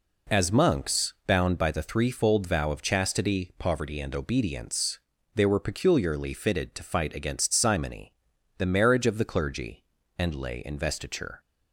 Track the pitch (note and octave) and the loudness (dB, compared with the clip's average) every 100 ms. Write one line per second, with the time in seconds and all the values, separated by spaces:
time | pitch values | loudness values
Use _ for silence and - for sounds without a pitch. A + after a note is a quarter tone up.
0 | _ _ - G#2 F2 A2+ E3 C#2+ - - | _ _ 0 0 4 4 4 2 -2 -2
1 | - _ - F#2 F2+ F2 D#2+ D#2 - A2+ | -2 _ 0 2 2 2 0 0 -2 0
2 | A#2+ - A2 G#2+ F2+ E2 D2+ D2 - G2 | 0 2 2 2 2 0 0 -4 -2 0
3 | F#2+ - F#2+ G2 F2 _ F#2+ D#2 D2 D2 | 0 0 0 0 -4 _ -2 -2 -4 -6
4 | C#2 C#2 C#2 B2+ G2+ C2+ A1 - - - | -6 -6 -2 0 0 -4 -6 -4 -4 -6
5 | _ _ _ - G2+ G2+ - - F#3 D#3+ | _ _ _ 2 4 4 0 0 4 4
6 | F2 D2 C#2 C2+ A2 F2 C2 - - F2+ | 2 -2 -4 -2 -2 -2 -4 -10 -4 -2
7 | D2+ D2+ D2 C#2 - - A#2 G2 C2 A1+ | -2 -4 -6 -2 0 2 2 2 -2 -8
8 | - _ _ _ _ _ F#2 F#2+ A2+ B2+ | -16 _ _ _ _ _ 2 4 6 4
9 | A#2+ G#2+ A2+ F#2+ D2 C#2 A#1 - _ _ | 2 0 -2 0 -2 -4 -10 -14 _ _
10 | _ - F2 C#2+ B1+ A#1+ - C#2+ D#2 - | _ -4 -2 -2 -6 -8 -8 -4 -4 -4
11 | - - - - _ _ _ | -8 -10 -10 -12 _ _ _